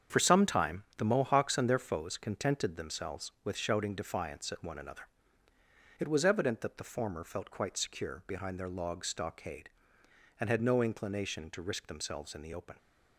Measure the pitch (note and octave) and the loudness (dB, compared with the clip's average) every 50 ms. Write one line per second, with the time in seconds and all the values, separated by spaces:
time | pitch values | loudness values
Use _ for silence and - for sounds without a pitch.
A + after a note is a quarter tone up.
0 | _ _ - C3+ - - F3 F#3+ G3+ - - F#2+ D#2+ D2+ D#2+ G2 - _ _ - | _ _ 2 4 8 8 8 8 8 6 4 2 2 2 -2 -8 -12 _ _ -2
1 | A2+ A2 A#2 C3+ C3 - C#3 C#3 C#3 - - - B2+ A#2 B2+ C3 - - - D#2+ | 2 4 4 4 4 6 4 4 4 4 0 2 4 4 2 2 2 -2 -4 -4
2 | D#2 F2+ - - - A2 G2+ - - C#3 C#3+ - - G2 E2 E2 E2 D#2 - - | -2 -6 -8 -6 -4 -6 -4 0 0 0 2 2 0 -2 -2 -6 -8 -8 -6 -6
3 | E2+ D#2+ D2 - - - _ _ _ G#2 G2 - - - A#2 G#2+ G#2 G#2 G2+ F#2+ | -6 -6 -6 -8 -10 -14 _ _ _ -6 -4 -4 0 0 2 2 2 -2 -4 -6
4 | F2 - - F#2+ E2+ D#2 C#2+ - - - - - - E2+ D#2 C#2+ C#2+ C#2 C#2 - | -6 -4 -2 -2 -2 -4 -6 -8 -8 -8 -8 -8 -8 -10 -8 -8 -10 -12 -12 -14
5 | - _ _ _ _ _ _ _ _ _ _ _ _ _ _ - - - - - | -16 _ _ _ _ _ _ _ _ _ _ _ _ _ _ -20 -20 -20 -8 -6
6 | - D3 D#3 C#3+ D#3 F#3 G#3 G#3 C#3+ B2+ A2+ - - - _ - - - - - | -2 2 2 6 6 6 4 4 2 0 0 0 -4 -8 _ -8 -14 -8 -4 -2
7 | A#2 G#2 F2+ D#2+ E2+ - - G2+ F#2+ - - - A2 F2+ - - - - - - | -2 -2 -2 -4 -8 -6 -6 -6 -6 -6 -4 -4 -4 -2 0 -4 -4 -4 -4 -6
8 | G#2 D#2 C2+ - - - G2 F2+ F#2+ F#2+ F#2 F2+ F#2 F#2 F2+ F#2+ E2+ F2 F2 F2+ | -6 -6 -6 -10 -8 -8 -6 -4 -4 -6 -4 -4 -4 -4 -4 -4 -2 -4 -4 -4
9 | F2 - - - F2 E2 - - - F2+ D2 C#2+ - - _ _ _ _ _ _ | -6 -6 -4 -4 -4 -4 -6 -8 -10 -10 -10 -10 -14 -20 _ _ _ _ _ _
10 | - _ _ - - _ _ - A#2+ G#2+ A#2 A2 A2+ B2 B2+ B2 A#2 A2+ G#2 - | -20 _ _ -20 -20 _ _ -4 2 2 4 4 6 6 6 6 4 2 0 -2
11 | A2+ G2+ G2 G2+ G2 - - - D#2 D#2+ - - E2 F#2+ G2 - - - E2+ D2+ | -4 -2 -2 -2 -2 -4 -6 -8 -8 -10 -10 -8 -6 -4 -6 -6 -6 -10 -10 -8
12 | - - D#2+ D2 D2+ - - D#2 D2+ D#2+ E2+ F2+ - - - - _ _ _ _ | -6 -6 -6 -6 -8 -10 -12 -12 -10 -8 -10 -10 -10 -12 -20 -20 _ _ _ _
13 | _ _ _ | _ _ _